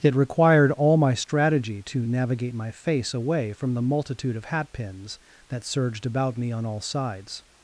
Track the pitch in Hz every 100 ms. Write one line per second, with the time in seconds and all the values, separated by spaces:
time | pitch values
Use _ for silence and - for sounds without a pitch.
0 | 147 131 139 - 165 156 139 139 147 160
1 | 139 123 - 147 151 151 110 101 - 131
2 | 117 123 123 123 123 117 110 - - 147
3 | 113 123 120 165 110 104 131 120 123 147
4 | 143 123 131 113 - 160 151 - 104 95
5 | 104 - _ - _ 123 - 143 123 110
6 | 127 123 131 120 120 113 113 107 - 143
7 | 131 95 95 - _ _